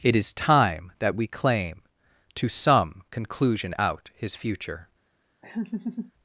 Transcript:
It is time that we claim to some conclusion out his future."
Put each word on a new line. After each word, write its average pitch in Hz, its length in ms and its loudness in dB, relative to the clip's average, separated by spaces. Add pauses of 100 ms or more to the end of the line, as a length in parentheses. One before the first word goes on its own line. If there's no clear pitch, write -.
It 120 120 2
is 107 180 0
time 92 640 2
that 101 160 -2
we 110 120 -2
claim 101 540 -2 (540)
to - 120 -2
some 98 640 4
conclusion 113 640 -4
out 85 380 -2
his - 200 -8
future." 85 540 -8 (1400)